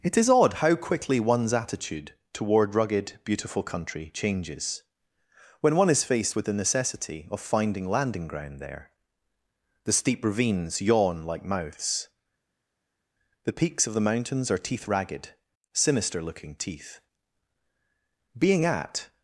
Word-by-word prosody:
It 175 +5 -1
is 230 +3 +6
odd 250 -1 +7
how 160 +2 +4
quickly 165 -6 -1
one's 120 0 +2
attitude 80 -10 -4 0.2
toward 105 -1 +2
rugged, 105 -2 0
beautiful 105 -1 -3
country 80 -2 -8
changes, 90 -8 -3 0.8
when 155 0 +4
one 190 -2 +6
is 140 - +5
faced 115 -4 0
with 110 - -3
the 105 - -2
necessity 100 - -1
of 105 - -6
finding 105 -4 -1
landing 95 - -1
ground 75 -2 -10
there. 70 0 -13 0.9
The - - -1
steep 125 -2 +3
ravines 100 -6 0
yawn 100 -7 +3
like 85 0 -6
mouths. 90 -6 -3 1.4
The - - -2
peaks 165 -3 +2
of 115 - -7
the 110 - +1
mountains 120 +4 -1
are - - +2
teeth 125 -4 -6
ragged, 95 -3 -3 0.4
sinister 90 - +2
looking 80 -2 -11
teeth. - - -9 1.4
Being 170 +3 +4
at 170 - -2
105 Hz, 135 wpm, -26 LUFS, 90-130 Hz, 1.4 s, odd